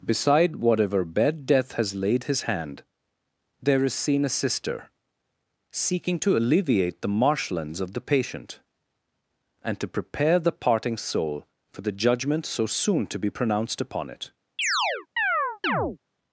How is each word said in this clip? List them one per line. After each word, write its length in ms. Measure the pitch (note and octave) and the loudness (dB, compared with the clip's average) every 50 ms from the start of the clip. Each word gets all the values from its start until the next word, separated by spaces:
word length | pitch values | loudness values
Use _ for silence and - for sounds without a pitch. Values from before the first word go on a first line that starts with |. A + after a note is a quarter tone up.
| - | 0
Beside 520 | - A2 - - C#3+ C#3+ D#3 F3 F3 D3+ | 0 0 2 4 4 6 6 4 2 0
whatever 500 | - A2 A#2 A2+ G#2+ G#2+ F#2+ G2+ F#2+ F2+ | 2 2 4 4 4 2 2 2 0 0
bed 400 | E2 E2 G#2 A#2 C#3+ D#3+ D#3 C3+ | 0 0 2 2 2 0 -2 0
death 280 | B2+ C#3+ C3 C3 - - | 2 4 4 2 0 -2
has 200 | - A2+ G2 G2 | -2 -2 -2 -2
laid 300 | G2 F#2+ G2+ A#2 B2 - | -2 0 2 0 0 0
his 200 | - C#3 - | -2 -4 -2
hand, 420 | - - G#2+ E2+ D#2+ D2+ C#2 - _ _ _ _ _ _ _ _ _ _ _ _ _ _ _ _ | -2 -2 -2 -2 -2 -6 -8 -12 _ _ _ _ _ _ _ _ _ _ _ _ _ _ _ _
there 220 | - C#3 C3+ C3+ C3+ | 0 2 2 2 2
is 100 | C3+ - | 0 -2
seen 300 | - - - C#3+ C#3+ C#3+ | -2 0 0 2 2 0
a 60 | C3+ | 0
Sister 600 | - - - B2+ - - - - B1+ G#1+ - - _ _ _ _ _ _ _ _ _ _ _ _ _ _ _ _ | -2 -2 -2 -2 -2 -2 -4 -6 -6 -6 -10 -14 _ _ _ _ _ _ _ _ _ _ _ _ _ _ _ _
seeking 460 | - - - - F3+ F3 - F3+ F3+ D#3+ | -8 -6 -2 -2 -2 -2 -2 -2 -2 0
to 180 | - G3+ E3+ | 2 2 4
alleviate 640 | A#2 A#2 A#2+ D3 F#3+ F3+ D3 A#2+ G2 F2+ F2+ - _ | 4 4 4 2 2 4 4 2 2 2 0 -2 _
the 60 | - | -4
marshlands 760 | G#2 G2+ G#2+ B2 C#3 D3+ C#3+ - - F#2+ E2 D#2 D2+ D#2+ F2+ | -2 0 2 2 2 2 0 -4 -4 -4 -4 -4 -6 -6 -6
of 100 | F#2+ F2+ | -6 -4
the 100 | G2 - | -6 -8
patient 600 | _ - D3 C3+ B2 - - C#2 - - - - _ _ _ _ _ _ _ _ _ _ _ _ _ _ _ _ _ _ _ _ | _ 0 0 0 0 -2 -8 -12 -12 -14 -18 -20 _ _ _ _ _ _ _ _ _ _ _ _ _ _ _ _ _ _ _ _
and 160 | - A2 G#2+ - | -6 -6 -4 -4
to 60 | - | -6
prepare 520 | F#2+ - G#2+ F#2+ _ - - D3 D#3 E3+ F3+ | -4 -4 -6 -6 _ -4 0 2 2 2 4
the 140 | D#3 E3+ - | 2 0 -2
parting 420 | _ - C3 A#2 A2 - B2 A#2 | _ 2 2 2 2 0 -2 -4
soul 500 | G#2+ - - - G2+ E2 D2+ D2 D2 - _ _ _ _ _ | -4 -6 -4 -2 -2 0 0 -4 -6 -8 _ _ _ _ _
for 120 | - - | -16 -6
the 100 | G2 G#2+ | -6 -6
judgment 540 | G2 G2 A2 A#2+ B2 B2 B2 C#3 D3 E3 D#3+ | -4 2 2 2 2 2 0 -2 -2 -2 -4
so 200 | - - - A2+ | -6 -2 -2 -2
soon 420 | A2 - - - G#3+ F#3+ C#3+ G#2 | 0 0 -2 0 2 2 0 0
to 120 | - - F#2+ | -2 -4 -2
be 100 | G2 G#2 | -2 -2
pronounced 520 | - - B2 A2+ G#2+ G#2+ A2+ - - - | 0 0 0 0 2 0 0 -2 -4 -6
upon 280 | B2+ _ - F2 D2+ C2 | -6 _ -4 -6 -6 -6
it." 220 | B1 _ - - _ _ _ _ _ - - - - - A#5+ D#5+ - - B5+ _ _ A#5 G#5+ G5+ E5+ D5+ C#5 B4 A4+ G4+ G#4 D#4+ - - A4 D4+ G3+ - _ _ _ _ _ _ | -10 _ -14 -16 _ _ _ _ _ -6 -4 -2 -2 -2 -2 -2 -4 -6 -10 _ _ -2 0 0 0 0 -2 -2 -4 -4 -4 -2 0 0 -2 -2 -6 -10 _ _ _ _ _ _